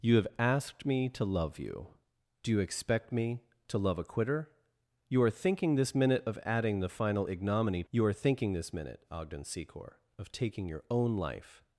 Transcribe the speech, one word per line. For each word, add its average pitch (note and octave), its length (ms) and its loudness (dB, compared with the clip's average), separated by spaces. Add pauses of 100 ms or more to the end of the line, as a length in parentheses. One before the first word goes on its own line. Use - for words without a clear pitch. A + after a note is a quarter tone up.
"You A#2 120 6
have G#2 120 6 (120)
asked B2+ 440 0
me C3 260 0
to B2 160 -2
love E2+ 340 0
you. - 300 -10 (520)
Do - 80 -4
you A2 100 4
expect - 520 -2
me A#2+ 320 -2 (240)
to - 100 -4
love F#2+ 220 2
a E2+ 40 -6
quitter? C#3 480 -2 (580)
You B2+ 120 4
are A#2 80 6
thinking F#3 460 2
this C3+ 180 2
minute C3 320 4
of G#2+ 180 -4
adding A2+ 360 0
the F#2 100 -2
final G#2 400 0
ignominy; G2 600 0
you A#2 160 2
are G2+ 80 4
thinking B2 400 0
this E2+ 180 -4
minute, D2 380 -8
Ogden D#2 360 -10
Secor, - 500 -12 (240)
of F#2+ 120 -12
taking G2+ 380 -4
your D#2 220 -8
own A#2+ 260 2
life. C#2+ 460 -6 (160)